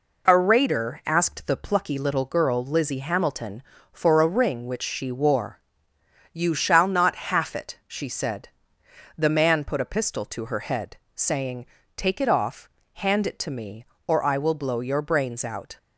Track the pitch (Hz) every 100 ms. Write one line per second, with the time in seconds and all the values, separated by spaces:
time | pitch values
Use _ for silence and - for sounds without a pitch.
0 | _ _ - 180 185 233 269 127 117 147
1 | - 160 175 - - 135 - 202 - 139
2 | 143 139 131 170 147 123 131 160 151 135
3 | 139 180 165 - 110 107 - - _ -
4 | 170 156 160 202 233 120 123 127 - -
5 | 131 127 147 135 104 - _ _ _ _
6 | _ _ _ 170 170 151 - 170 190 185
7 | 175 - - 180 - - - - _ -
8 | 131 - 123 101 - _ _ _ _ -
9 | - - 151 156 165 160 143 143 123 214
10 | 220 123 104 - 113 110 - 123 98 -
11 | _ - - 143 135 123 - _ _ -
12 | 190 190 262 143 107 - - _ _ -
13 | 196 208 202 - - 127 107 107 - _
14 | - 160 143 139 151 156 139 120 123 139
15 | 147 160 131 117 120 104 - - _